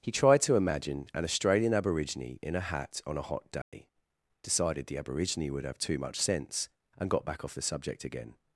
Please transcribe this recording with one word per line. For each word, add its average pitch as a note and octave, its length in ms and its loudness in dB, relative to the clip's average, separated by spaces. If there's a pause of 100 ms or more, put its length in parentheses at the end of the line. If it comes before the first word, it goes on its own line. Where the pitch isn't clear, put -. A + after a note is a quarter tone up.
He A#2+ 100 -4
tried C#3 320 8
to C#3 120 4
imagine D2 580 0
an D#2+ 100 -2
Australian G#2 520 4
aborigine D2+ 680 -2
in D#2+ 140 -2
a F2+ 40 0
hat F2 460 -6
on D2 140 -4
a C#2 80 -8
hot - 240 -6
day, - 360 -10 (540)
decided D2+ 460 0
the C#2 100 -6
aborigine C#2+ 540 -2
would C#2 120 -2
have C2+ 140 -8
too - 220 -2
much C2 200 -6
sense, - 500 -2 (280)
and F#2+ 120 -2
got - 140 2
back - 200 -6
off C2+ 100 -10
the C2+ 80 -8
subject - 420 -6
again. A#1+ 300 -8 (220)